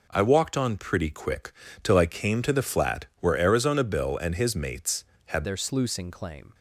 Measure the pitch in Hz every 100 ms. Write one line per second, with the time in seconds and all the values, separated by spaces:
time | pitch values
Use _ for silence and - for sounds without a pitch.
0 | _ - 107 151 156 143 127 101 - 95
1 | 80 - - 67 - _ - - - 92
2 | 85 - 104 113 120 139 - 80 67 -
3 | - _ 87 71 90 117 143 147 117 80
4 | 67 69 85 85 120 95 67 64 - -
5 | - _ - 78 73 98 - 135 123 -
6 | 90 - 92 73 50 _